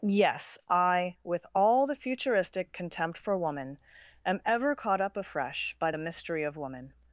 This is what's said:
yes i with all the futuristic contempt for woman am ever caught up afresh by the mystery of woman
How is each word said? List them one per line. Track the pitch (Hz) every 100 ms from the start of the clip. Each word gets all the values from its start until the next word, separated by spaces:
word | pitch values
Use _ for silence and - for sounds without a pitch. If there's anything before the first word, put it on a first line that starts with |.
yes | 208 202 175 127 - - -
i | 180 180 180 180 175
with | - 175 -
all | 196 208 247
the | 277
futuristic | 277 254 262 277 214 185 190 180
contempt | - 175 - 165 165
for | - 196
woman | 160 143 135 139 _ - - -
am | 180 190 -
ever | 240 277
caught | 285 226 190
up | 196
afresh | 202 190 156 131 - - -
by | 160
the | 156
mystery | 165 165 - 160
of | 147 151
woman | 135 131 131 - _